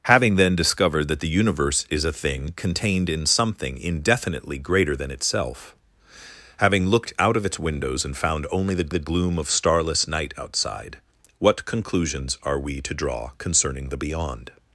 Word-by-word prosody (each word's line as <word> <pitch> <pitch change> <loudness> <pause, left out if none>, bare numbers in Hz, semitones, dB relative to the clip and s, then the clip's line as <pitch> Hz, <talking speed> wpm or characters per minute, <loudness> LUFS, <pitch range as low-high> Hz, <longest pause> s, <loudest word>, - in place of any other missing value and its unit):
Having, 120 -4 +7
then, 95 -1 +5
discovered 80 -2 +2
that 80 -1 -2
the 85 - -4
universe 80 -6 +2
is 75 0 +1
a 80 -1 -1
thing 75 0 -4
contained 95 0 -1
in 80 -2 -3
something 90 - +2
indefinitely 75 -2 -1
greater 85 +3 +1
than 70 0 -7
itself; 70 - -3 0.8
having 100 -2 +4
looked 115 +3 +1
out 115 0 +4
of 105 - -2
its 95 - -3
windows 70 -5 -2
and 70 0 -8
found 80 -2 -2
only 95 +1 -1
the 90 -4 -2
the 90 -4 -3
gloom 85 +2 -1
of 75 -2 -4
starless 80 -1 +3
night - - -3
outside, - - -4 0.4
what - - +3
conclusions 80 - -3
are 70 0 -1
we 70 0 -7
to - - -6
draw - - -5
concerning 70 -6 +1
the - - -6
beyond? 75 -5 -6
80 Hz, 165 wpm, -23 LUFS, 70-95 Hz, 0.8 s, Having